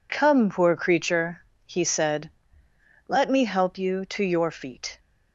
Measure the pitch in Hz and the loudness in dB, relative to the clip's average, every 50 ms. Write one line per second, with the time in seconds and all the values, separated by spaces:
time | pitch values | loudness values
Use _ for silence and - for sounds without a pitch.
0 | _ _ - - 277 302 294 262 226 190 - - 175 175 165 156 - - 175 160 | _ _ -4 2 4 4 6 4 4 2 2 2 2 2 2 2 0 0 0 0
1 | - - 175 170 165 170 170 - _ _ _ _ _ - - 185 170 - - - | 0 0 -2 -2 -2 -4 -8 -12 _ _ _ _ _ -8 -4 -2 -2 0 0 0
2 | 160 151 151 151 156 160 _ _ _ _ _ - _ _ _ _ _ _ _ _ | 0 0 0 -4 -6 -10 _ _ _ _ _ -20 _ _ _ _ _ _ _ _
3 | _ - - 269 277 269 269 269 262 208 190 190 185 180 185 185 185 185 185 190 | _ -2 0 0 2 2 2 0 0 0 0 0 0 0 -2 -4 -4 -4 -2 -4
4 | 190 _ - - 202 185 175 165 170 160 - - - 131 120 - - - - _ | -6 _ -4 -4 -2 0 2 0 0 -2 -4 -8 -14 -14 -14 -12 -14 -14 -14 _
5 | _ _ _ _ _ _ | _ _ _ _ _ _